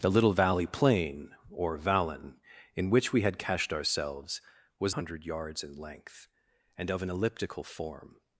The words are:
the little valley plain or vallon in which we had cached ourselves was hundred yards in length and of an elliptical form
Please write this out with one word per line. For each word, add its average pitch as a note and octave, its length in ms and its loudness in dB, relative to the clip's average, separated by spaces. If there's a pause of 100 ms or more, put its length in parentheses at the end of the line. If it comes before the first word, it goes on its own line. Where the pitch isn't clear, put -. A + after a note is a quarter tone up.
the F#2+ 80 4
little G#2+ 240 6
valley F#2 320 4
plain D#2+ 680 2 (160)
or E2+ 260 -4
vallon D#2 640 0 (360)
in F#2 140 -2
which B2 240 2
we B2 80 4
had G2 160 0
cached - 340 -2
ourselves D2 720 -4 (380)
was G2 160 0
hundred D#2+ 360 -6
yards D#2+ 380 -6
in D2 100 -12
length D2 540 -16 (480)
and F#2 160 -4
of F#2 100 -2
an F#2 80 -4
elliptical F#2+ 540 -2
form D#2 560 -10 (200)